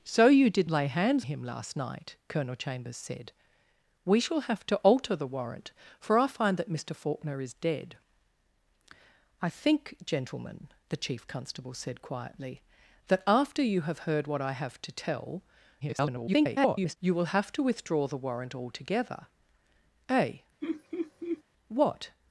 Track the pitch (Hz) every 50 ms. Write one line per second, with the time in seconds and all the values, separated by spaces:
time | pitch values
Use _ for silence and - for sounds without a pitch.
0 | _ - - - 226 262 285 269 269 233 - 202 175 160 160 147 143 139 123 170
1 | 185 240 285 269 - 127 151 135 123 120 120 120 110 - - - 131 117 - -
2 | - - - _ _ _ - 160 135 123 127 - - 143 131 127 120 120 120 -
3 | - - 127 - - - _ _ _ _ _ _ _ _ _ _ _ _ _ _
4 | _ 180 202 233 - - 330 311 - - 226 - - - 214 - - 196 240 262
5 | - - 202 151 151 127 131 135 123 117 123 - - - _ _ - - - _
6 | - - 214 233 262 262 - - 226 202 190 175 170 - 160 147 - - 160 -
7 | - 151 147 - - 151 139 135 135 123 - _ - 165 156 127 - - - -
8 | _ _ _ _ _ _ _ _ _ _ _ _ _ _ _ _ _ _ - _
9 | - _ _ _ _ _ _ _ - 170 - - - 294 311 294 _ - - _
10 | - - 170 139 127 - - 123 117 - - - - - _ _ _ _ - -
11 | - - 131 117 - - - 127 127 - - - 123 127 123 - - 135 123 -
12 | - - 135 123 120 - - - 135 131 123 - _ _ _ _ _ _ _ _
13 | _ - 190 185 - 202 208 254 285 - - - 277 226 202 180 143 170 160 -
14 | - 170 156 151 147 147 147 139 135 135 131 123 151 127 - - - - - -
15 | - - 151 117 - - 156 190 _ _ _ _ _ _ _ _ 139 147 - -
16 | 139 147 123 123 117 147 190 294 302 285 - 269 277 233 - - 185 156 - _
17 | 180 180 175 170 175 151 - 196 208 - - - 277 262 226 - - - 170 151
18 | 143 127 147 131 127 131 120 120 127 123 131 127 123 123 - - 131 135 185 240
19 | 247 - - - - _ _ _ _ _ _ _ _ _ _ _ _ _ _ _
20 | _ - 262 254 165 113 - - _ _ _ _ 302 330 311 302 _ _ - 359
21 | 330 - _ _ 339 339 339 - _ _ _ _ _ _ 220 254 294 - - -
22 | - - _ _ _ _